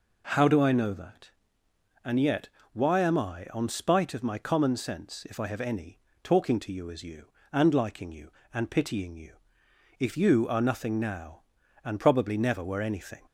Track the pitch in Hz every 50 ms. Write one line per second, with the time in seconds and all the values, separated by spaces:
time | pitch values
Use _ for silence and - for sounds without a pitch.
0 | _ _ _ _ _ - - 143 147 147 151 147 139 135 131 123 113 107 98 87
1 | 85 - - _ - - _ _ _ _ _ _ _ _ _ _ _ _ _ _
2 | _ 131 120 127 139 151 117 98 - - _ _ _ _ _ 107 127 151 175 190
3 | 185 165 165 160 110 92 87 87 98 - - 117 117 113 - - - - 170 190
4 | 180 - - 107 113 117 104 104 _ - 165 160 151 131 123 117 - - 101 80
5 | 78 - - - - - - - 110 101 104 104 127 123 117 95 82 87 - _
6 | _ _ _ _ _ - 170 185 - - 123 104 - - 95 92 87 85 85 82
7 | - 85 80 76 71 _ _ _ _ _ - 139 151 165 147 139 117 104 - -
8 | 95 85 80 76 76 73 _ _ _ _ - 117 117 - - 160 151 - 127 101
9 | 92 87 85 82 78 - - _ _ _ _ _ _ _ _ _ _ _ _ _
10 | 135 117 - 147 196 208 143 113 117 - 117 113 117 127 123 - - 117 110 110
11 | 113 110 98 85 82 80 80 _ _ _ _ _ _ _ _ - _ 120 107 101
12 | - 151 131 127 107 104 107 107 113 123 117 98 85 92 95 98 107 110 107 90
13 | - - - - _ _